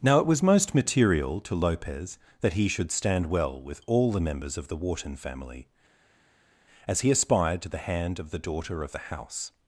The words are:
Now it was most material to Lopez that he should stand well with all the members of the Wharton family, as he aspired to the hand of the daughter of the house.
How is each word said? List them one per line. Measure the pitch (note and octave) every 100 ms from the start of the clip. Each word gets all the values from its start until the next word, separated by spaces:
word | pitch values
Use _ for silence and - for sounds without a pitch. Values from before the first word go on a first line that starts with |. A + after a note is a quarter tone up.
Now | B2+ C#3+
it |
was | D#3+ D#3
most | F#3 G3+ -
material | C#3+ - C3+ A2 D#2+ C2 F2+
to | -
Lopez | F2 E2+ D#2+ - C#2+ F2+ - _ _
that | G#2+
he | F2 G2+
should | - E2+
stand | - G#2 F#2 E2
well | F2 C#2+ C2+
with | C#2 D2
all | - A#2 B2
the | G2+
members | D#2+ C#2+ C#2+ E2+
of | D2+
the |
Wharton | D#2+ F2+ E2 D2+
family, | C#2 - C2 B1+ B1 - _ _ _ _ _ _ _ _ _ _ _ -
as | F#2+
he | B2+
aspired | C3+ - G#2+ E2 F2
to | E2
the | E2
hand | - F2 E2+ E2+
of | D#2
the | E2
daughter | F2 D#2+ D#2 E2+
of | D2
the | -
house. | - D2+ - - - _